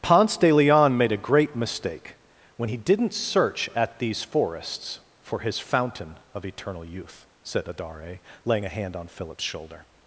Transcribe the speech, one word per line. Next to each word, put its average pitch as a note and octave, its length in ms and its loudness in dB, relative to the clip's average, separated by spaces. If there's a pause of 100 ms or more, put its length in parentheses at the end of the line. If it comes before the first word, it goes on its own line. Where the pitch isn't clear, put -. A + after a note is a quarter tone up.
"Ponce G3+ 340 4
de E3+ 160 6
Leon D3 460 6
made A#2+ 140 4
a G#2+ 60 0
great D3 380 2
mistake G#2+ 600 -6 (420)
when A#2 120 -4
he G#2+ 100 -6
didn't G3+ 360 0
search - 640 0
at A2+ 240 0
these A2+ 240 -2
forests - 760 -4 (220)
for A2 180 -6
his G#2+ 200 -4
fountain A2+ 580 -4 (160)
of F#2+ 120 -8
eternal F#2 400 -10
youth," E2+ 420 -14 (160)
said - 220 -4
Adare, E2+ 540 -12 (260)
laying A2 200 2
a F#2+ 60 -6
hand F#2+ 260 -6
on F2 120 -8
Philip's E2 360 -10
shoulder. D#2+ 440 -12 (200)